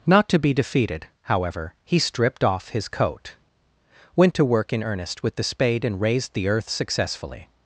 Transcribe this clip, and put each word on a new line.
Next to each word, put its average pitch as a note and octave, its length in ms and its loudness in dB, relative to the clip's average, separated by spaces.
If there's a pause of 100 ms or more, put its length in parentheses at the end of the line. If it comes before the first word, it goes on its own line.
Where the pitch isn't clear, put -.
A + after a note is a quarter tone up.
Not G3 240 6
to F3 100 4
be C#3+ 140 2
defeated, A#2+ 520 0 (180)
however, F2 600 -2
he F3 160 0
stripped - 440 0
off F#2+ 260 0
his - 180 -4
coat, - 480 -4 (800)
went F3+ 180 6
to D#3+ 100 2
work A#2 300 2
in A2 100 -2
earnest G2 380 -6
with - 140 -2
the A2+ 80 -4
spade A#2+ 420 0
and G2 160 -2
raised A#2 320 0
the F#2+ 140 -2
earth G#2+ 220 -2
successfully. - 800 -6 (140)